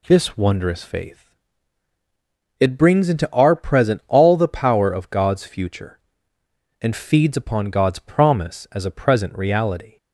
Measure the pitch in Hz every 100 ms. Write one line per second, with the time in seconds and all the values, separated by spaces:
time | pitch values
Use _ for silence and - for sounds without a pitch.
0 | - 180 - - 101 98 90 85 - 87
1 | - - _ _ _ _ _ _ _ _
2 | _ _ _ _ _ _ 131 127 165 185
3 | 180 160 - 120 143 165 - 135 110 104
4 | _ 131 165 175 170 - 131 110 98 92
5 | - 101 98 95 - - 90 - - _
6 | _ _ _ _ _ _ _ _ 113 110
7 | - 156 151 139 - 107 101 98 95 95
8 | - - 151 120 85 - - 104 92 -
9 | - 127 95 92 95 104 110 87 - _
10 | _